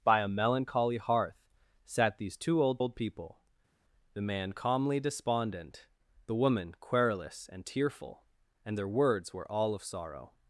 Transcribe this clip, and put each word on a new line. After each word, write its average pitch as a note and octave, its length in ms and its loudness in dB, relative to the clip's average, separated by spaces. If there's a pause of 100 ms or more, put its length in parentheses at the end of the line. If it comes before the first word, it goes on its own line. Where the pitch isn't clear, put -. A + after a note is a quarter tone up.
By A2 180 6
a G2+ 60 0
melancholy A#2+ 680 2
hearth A2 460 0 (420)
sat A2+ 320 2
these G2 180 -6
two D#3+ 280 2
old C3 180 2
old B2+ 180 -2
people, E2+ 440 -6 (720)
the G#2 80 -6
man G2 320 -2
calmly C3+ 480 0
despondent, A2+ 840 -4 (400)
the A2+ 80 -4
woman A2+ 440 2
querulous A2+ 720 0
and F#2 140 -12
tearful, - 600 -4 (380)
and G#2 120 -4
their G2 120 -2
words A2 440 2
were - 180 -10
all G#2+ 240 0
of G2 80 -8
sorrow. D#2 500 -10 (180)